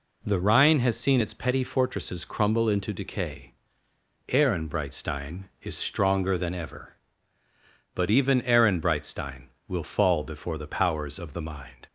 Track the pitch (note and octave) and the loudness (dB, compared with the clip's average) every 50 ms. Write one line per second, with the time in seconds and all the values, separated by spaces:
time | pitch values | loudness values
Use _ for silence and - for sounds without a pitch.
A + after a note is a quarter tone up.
0 | _ _ _ _ - G#2+ G2+ F2+ F2+ G#2 A2 B2+ C#3+ D#3 D#3+ C#3 A#2+ B2+ A2 - | _ _ _ _ -2 0 0 2 4 4 6 6 6 6 4 4 2 2 0 0
1 | - C#3+ C3+ B2+ G#2 G2 - _ - B2+ B2+ C3+ B2+ - - C3 B2+ B2 - G2 | 2 2 4 4 2 0 -4 _ -2 0 0 0 -2 0 0 0 0 0 -2 -6
2 | - - F2+ F2 - - - - G#2+ G#2 A2 A#2 A#2 A2 G#2 G2+ G#2 - G2 F#2 | -4 -4 -6 -6 -6 -8 -2 0 2 2 2 2 2 2 2 0 0 -2 -6 -6
3 | F#2+ - - G#2+ F2+ D2+ C#2+ C2+ C2 - _ _ _ _ _ _ _ _ _ _ | -8 -6 -4 -4 -4 -4 -4 -10 -14 -20 _ _ _ _ _ _ _ _ _ _
4 | _ _ _ _ _ - A#2+ C3+ D3+ C3 G2+ E2+ D#2+ D#2 D#2 D#2+ D2 C#2 - - | _ _ _ _ _ -2 0 2 2 2 0 0 -2 -2 -4 -4 -4 -4 -8 -8
5 | - - D2 C#2 C#2 C#2+ E2 F#2+ F#2+ - _ _ - G#2 F#2+ - - - - - | -6 -4 -4 -4 -6 -8 -8 -10 -12 -14 _ _ -8 -4 -2 -2 -2 -4 0 2
6 | G2+ F#2+ G2 F#2+ F#2 F#2+ F#2+ E2+ F2+ E2+ F2+ F2+ D#2+ D2 - B1 B1 - _ _ | 2 2 2 2 2 0 0 0 -2 -2 -2 -4 -6 -8 -10 -14 -16 -16 _ _
7 | _ _ _ _ _ _ _ _ _ _ _ _ _ _ _ _ _ _ _ - | _ _ _ _ _ _ _ _ _ _ _ _ _ _ _ _ _ _ _ -2
8 | F2+ F2 G#2+ C3 B2+ C3 C3+ B2+ - B2 A#2+ A#2+ A#2 G#2+ F#2+ E2+ D#2 F2 D#2 D2 | 2 4 4 2 4 4 2 2 2 2 4 4 4 4 2 2 2 0 0 0
9 | - - - - D2 C#2+ C#2 C2+ C2 - _ _ _ - F2+ F2 D#2 - - - | -2 -6 -8 -6 -6 -6 -8 -12 -16 -20 _ _ _ -4 -4 -4 -4 -2 2 4
10 | G#2 F#2 F2 D#2 D2 B1+ D#2 - - F2 E2 D2+ D2+ D2 - - F#2 F2 D#2+ D2+ | 4 4 4 2 0 -6 -10 -8 -6 -6 -4 -4 -6 -8 -2 0 0 2 2 -2
11 | D2+ C#2+ C#2+ - F2 D#2+ - F2 D#2 D#2 D2+ C#2+ B1 - - _ - _ | -4 -6 -6 -8 -10 -8 -6 -6 -6 -6 -8 -10 -12 -14 -18 _ -20 _